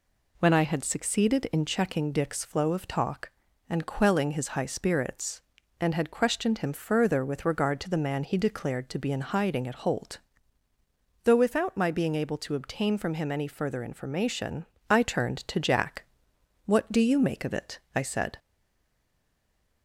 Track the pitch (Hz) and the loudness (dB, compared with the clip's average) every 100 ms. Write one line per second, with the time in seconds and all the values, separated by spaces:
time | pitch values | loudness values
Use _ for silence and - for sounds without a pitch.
0 | _ _ _ _ 170 160 151 147 - - | _ _ _ _ 4 6 4 0 -2 -4
1 | - - 214 269 - 156 151 - 185 170 | -2 2 2 2 2 0 0 0 0 0
2 | 151 147 143 - - 160 156 180 - - | 0 0 -2 -4 -4 0 0 0 -2 -2
3 | 120 - - _ _ _ _ 165 - - | -2 -4 -14 _ _ _ _ -4 -4 2
4 | 202 170 143 151 135 - 131 - 185 165 | 4 4 2 -2 -4 -4 -4 -2 0 0
5 | 123 - - - _ _ _ _ 170 160 | -2 -6 -10 -10 _ _ _ _ -2 0
6 | 151 - 233 - 233 220 143 151 - 220 | -4 0 0 2 -2 0 -2 -6 -2 2
7 | 226 143 135 143 165 160 143 143 185 170 | 4 2 0 -2 -2 2 0 0 -2 -2
8 | 143 139 139 190 208 - 147 127 127 147 | 0 -2 -2 0 0 -2 -4 -4 -4 -6
9 | 139 135 135 202 202 139 127 127 185 135 | -2 -2 -2 -2 0 -2 -4 -4 -4 -4
10 | - - _ _ _ _ _ _ _ _ | -6 -20 _ _ _ _ _ _ _ _
11 | _ _ - 233 240 302 370 - 175 165 | _ _ 4 4 4 0 -4 -2 -2 0
12 | 165 151 151 151 - 143 131 - 208 208 | 0 0 -2 -6 -4 -6 -6 -4 -2 0
13 | 175 160 147 143 143 - 147 131 117 113 | -2 -4 -4 -4 -6 -4 -4 -4 -8 -10
14 | 135 156 240 - - 143 - _ _ 220 | -6 -2 -2 -2 -6 -6 -10 _ _ 2
15 | 240 - 123 127 - - 147 123 - - | 2 0 -2 -4 -4 -2 4 4 4 -4
16 | _ _ _ _ _ _ - 214 - 226 | _ _ _ _ _ _ 2 2 4 2
17 | 226 277 202 - - - - - _ - | 4 4 2 0 -4 -4 -6 -18 _ -4
18 | 139 123 - - _ _ _ _ _ _ | -2 -2 -4 -6 _ _ _ _ _ _
19 | _ _ _ _ _ _ _ _ | _ _ _ _ _ _ _ _